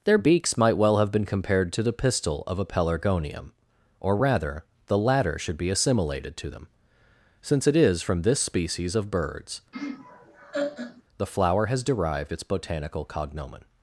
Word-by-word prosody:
Their 210 +1 +6
beaks 170 -3 +4
might 115 -1 +5
well 105 0 +5
have 105 -1 +2
been 105 0 +1
compared 95 -2 0
to 110 - -1
the 120 0 +1
pistil 130 -2 -1
of - - -4
a - - -2
pelargonium; 85 -2 -2 0.5
or 100 +1 +1
rather 80 - 0 0.2
the 100 - +2
latter 130 +6 +2
should 90 - -5
be 90 0 -2
assimilated 95 - +1
to - - -8
them; - - -13 0.7
since 145 -2 +1
it 145 - +5
is 95 - +5
from 90 -4 -2
this - - +3
species 85 +1 -2
of 105 -2 -1
birds, 85 -6 -5 1.6
the 100 - -2
flower 100 +2 +2
has 130 +2 -1
derived 80 - -1
its - - -7
botanical 80 -1 -5
cognomen. 75 -2 -9
100 Hz, 160 wpm, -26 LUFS, 85-115 Hz, 1.6 s, Their